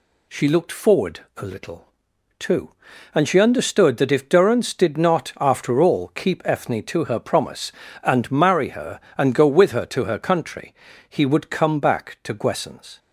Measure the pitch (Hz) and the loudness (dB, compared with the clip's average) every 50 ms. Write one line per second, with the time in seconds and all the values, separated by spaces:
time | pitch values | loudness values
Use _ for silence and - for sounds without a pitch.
0 | _ _ _ _ _ _ - - 151 143 151 170 - - - - - 226 202 151 | _ _ _ _ _ _ -6 -2 0 2 2 0 -2 -4 -16 -2 2 2 4 4
1 | 101 85 78 - - _ _ - - 98 92 98 - - 85 - _ _ _ _ | 2 -4 -8 -14 -20 _ _ -12 -10 -10 -10 -12 -14 -16 -18 -18 _ _ _ _
2 | _ _ _ _ _ _ _ _ - - 185 120 80 - _ _ _ - - - | _ _ _ _ _ _ _ _ -4 -2 -2 -2 -2 -8 _ _ _ -20 -20 -20
3 | - - _ 165 151 - - 180 208 233 247 254 - - - - 190 143 123 - | -20 -4 _ 0 0 4 4 4 4 4 2 0 -2 -2 2 4 4 4 4 2
4 | 143 127 143 131 - _ - 175 180 208 240 247 208 - - - 190 165 139 151 | 0 0 0 -2 0 _ 4 4 4 4 2 0 -2 -4 0 0 0 0 0 0
5 | 165 170 165 147 - - - - 143 139 123 - - - 120 131 170 180 131 90 | 2 2 2 0 -2 -8 -8 -2 0 0 0 0 -2 -2 2 2 4 2 2 0
6 | 90 - _ - - - 175 - - - 139 - - - 123 107 - - - 170 | -4 -10 _ -4 -4 -4 -4 -2 -2 -4 -4 -4 -4 -6 -6 -6 -6 -4 -4 -4
7 | 139 120 123 104 _ - - 139 120 73 71 - - - _ - - - - - | -2 -2 -4 -6 _ 0 0 0 0 -2 -10 -12 -12 -14 _ -18 -20 -20 -20 -6
8 | - - 135 127 110 - 131 139 170 190 190 160 123 95 - - 76 80 104 - | -2 0 0 0 0 0 0 2 2 2 2 0 -2 -6 -8 -10 -12 -12 -14 -16
9 | _ - - - 143 135 120 151 151 147 135 170 202 147 117 123 87 - - 139 | _ -12 -4 -2 0 0 4 4 2 4 6 4 4 4 2 -6 -6 -4 -4 -4
10 | 107 98 110 - - - 185 165 135 - - - - - _ _ - - - - | -4 -2 -4 -6 -2 -2 -2 -2 -2 -8 -14 -16 -18 -18 _ _ -20 -20 -20 -20
11 | _ _ - - 147 131 147 156 - _ - - 165 156 156 147 143 147 110 - | _ _ -2 -2 0 2 2 0 -2 _ -2 0 0 0 0 0 0 0 0 0
12 | - - - _ _ - 104 104 - 123 95 - - 76 - - - - - _ | -6 -16 -20 _ _ -12 -10 -4 -4 -4 -4 -4 -10 -14 -16 -20 -20 -20 -20 _
13 | _ _ | _ _